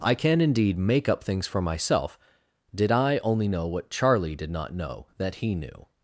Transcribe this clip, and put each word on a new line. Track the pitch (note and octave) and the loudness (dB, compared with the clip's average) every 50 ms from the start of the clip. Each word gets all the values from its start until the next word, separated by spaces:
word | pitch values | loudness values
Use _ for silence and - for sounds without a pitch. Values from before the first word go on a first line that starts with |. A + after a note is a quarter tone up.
I | D#2+ E2+ B2 | 2 0 0
can | - - D#3 D#3+ E3 | 2 2 2 4 4
indeed | E3 D3+ C3 A2+ G#2+ G2+ F#2 | 4 4 4 4 4 2 2
make | F2 F#2 G2+ B2 C#3+ C#3+ | 2 0 2 2 2 2
up | - - - - | 2 0 0 0
things | - G2 F#2+ F2+ | -4 -2 -2 -4
for | - - G2 | -2 -2 -2
myself | F2+ E2+ E2 E2 - - D3 E2+ C#2 - - _ _ _ _ _ _ _ _ _ _ _ - | 0 0 -2 -2 0 0 0 0 0 -4 -10 _ _ _ _ _ _ _ _ _ _ _ -2
did | G2 G#2 G#2 | 0 2 2
I | A#2 B2 C3+ C#3 C#3+ - | 4 2 4 2 0 0
only | - A2 A2+ A2 G#2+ | 0 0 0 0 0
know | G2+ F#2+ E2+ E2 | 0 0 -2 -2
what | E2+ E2+ F2+ - _ | -2 -4 -6 -6 _
Charlie | - - B2+ C3 B2+ G#2 F2 D#2+ D#2 | -4 0 2 4 4 2 2 -2 -6
did | D2 D#2+ D#2 | -8 -8 -6
not | E2 D#2+ D2+ - | -6 -6 -6 -6
know | E2 F2+ E2 - B1 A1+ - _ _ - | -6 -6 -6 -6 -8 -12 -16 _ _ -6
that | F#2+ F#2+ - | -6 -6 -4
he | - - A2 G2 | -4 -4 -4 -4
knew. | E2+ D2 B1+ G1+ G1+ - _ _ _ | -4 -6 -8 -12 -18 -20 _ _ _